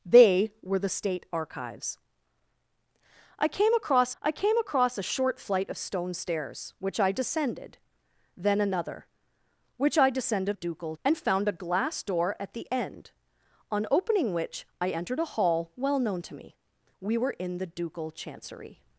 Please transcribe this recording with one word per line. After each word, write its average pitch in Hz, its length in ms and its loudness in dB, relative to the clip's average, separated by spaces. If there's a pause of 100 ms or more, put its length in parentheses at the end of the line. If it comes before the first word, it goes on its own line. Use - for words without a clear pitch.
They 214 460 8 (120)
were 190 160 -2
the 185 100 -2
state - 420 -4
archives. 131 640 -6 (1400)
I 311 100 2
came 427 260 4
across 254 480 2
I 311 100 0
came 427 260 2
across 247 420 0
a 190 40 -6
short 262 360 -2
flight 190 320 -2
of 185 80 -8
stone 180 340 -4
stairs, 151 680 -6
which 190 220 -4
I 196 120 4
descended, 254 680 -4 (580)
then 202 240 2
another, 185 460 -2 (720)
which 285 200 0
I 269 140 6
descended 208 460 -2
ducal, 170 520 -6
and 311 140 2
found 202 300 2
a 196 60 0
glass 180 480 -2
door 180 380 0
at 202 140 -8
the 233 180 -8
end, - 400 -6 (580)
on 208 220 0
opening 330 420 2
which - 320 -4 (160)
I 185 80 0
entered 175 300 -2
a - 120 -4
hall 170 440 0
well 269 240 0
known 196 240 -2
to - 100 -12
me: - 220 -16 (460)
we 220 160 0
were 233 180 0
in 180 220 -6
the 185 80 -4
ducal 165 440 -6
chancery. - 720 -12 (180)